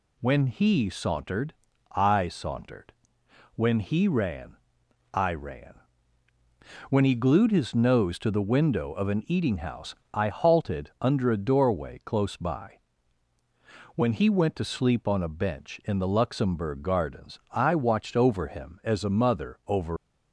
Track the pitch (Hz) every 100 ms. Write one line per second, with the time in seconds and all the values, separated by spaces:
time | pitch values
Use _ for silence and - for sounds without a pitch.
0 | _ _ 120 143 135 - 208 185 101 -
1 | 104 76 - 92 147 _ _ _ _ -
2 | 101 104 87 - 80 65 - 52 - _
3 | _ _ _ - - - 117 113 95 156
4 | 202 131 95 69 62 - _ _ _ _
5 | _ 95 92 80 69 67 - - _ _
6 | _ _ _ _ _ _ - - - 135
7 | 135 120 127 160 233 196 120 117 120 127
8 | 92 87 117 104 101 127 160 101 71 87
9 | 101 104 - 180 165 92 78 123 - -
10 | _ 107 107 - 170 165 - 76 73 _
11 | 127 139 123 107 101 135 131 87 67 123
12 | - 110 101 - 85 67 104 - _ _
13 | _ _ _ _ _ _ _ - - -
14 | 117 110 208 196 156 - 104 - 127 120
15 | - 101 85 80 95 71 - - - 98
16 | 95 104 120 - 101 82 80 71 80 92
17 | 76 - - - _ 110 139 165 120 110
18 | - 120 127 95 76 - 71 82 113 110
19 | 101 98 123 98 64 - - 101 80 82
20 | _ _ _